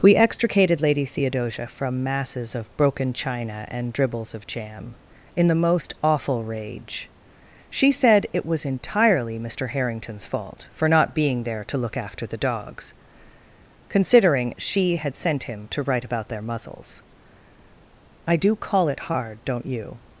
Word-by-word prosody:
We 200 +1 +10
extricated 200 -7 +4
Lady 145 -2 +2
Theodosia 130 -4 -3
from 130 0 -4
masses 130 -3 0
of 115 -3 -8
broken 135 -3 +1
china 120 -5 -4
and 120 -1 -5
dribbles 115 -4 -1
of 110 0 -11
jam, 110 +1 -8 0.4
in 175 - +4
the 165 -1 +4
most 170 -1 +2
awful 145 -6 +1
rage. 110 -1 -7 0.6
She 275 +1 +5
said 225 -6 +6
it 180 - -1
was 160 -2 0
entirely 135 - +2
Mister 115 +3 -3
Harrington's 115 -4 -3
fault - - -8
for 160 - +1
not 160 -1 +4
being 140 -6 0
there 115 -3 -5
to 140 - -3
look 120 -4 -4
after - - -6
the - - -8
dogs. - - -3 0.9
Considering 180 - +5
she 185 -3 +3
had 150 -5 -4
sent 150 -6 0
him 105 -3 -9
to 145 - -2
write 125 -3 -1
about 115 -3 -5
their 110 -3 -6
muzzles, 115 +1 -2 1.2
I 170 0 +3
do 200 +6 +3
call 195 -4 +1
it 140 - -3
hard, 115 -9 -5
don't 125 -2 -4
you? 120 -5 -7
130 Hz, 155 wpm, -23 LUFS, 115-165 Hz, 1.2 s, We